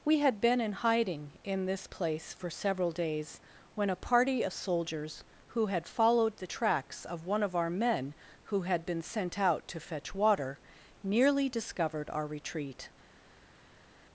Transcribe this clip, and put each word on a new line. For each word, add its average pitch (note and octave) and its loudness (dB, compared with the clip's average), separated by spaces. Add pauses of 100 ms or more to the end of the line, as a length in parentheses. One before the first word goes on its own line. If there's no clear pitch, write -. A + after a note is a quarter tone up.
"We D4+ 4
had B3+ 4
been B3 4
in A3 0
hiding F#3+ 0
in F#3+ -2
this F#3 -2
place D#3+ -4
for - -8
several F3+ 0
days D#3 -4 (340)
when G3+ 0
a F#3 0
party B3 2
of F#3 -2
soldiers, E3 -4 (240)
who A3+ 0
had F#3+ -2
followed A3+ 4
the F#3 -8
tracks - -2
of E3+ -8
one G#3 2
of F#3 -2
our E3+ 2
men F3 0 (300)
who G3 0
had E3+ 0
been E3 -2
sent F#3 -4
out F#3 2
to E3+ -8
fetch - -8
water, F#3 2 (440)
nearly C4+ 4
discovered D#3+ -4
our D3+ -4
retreat. D3 -8 (1200)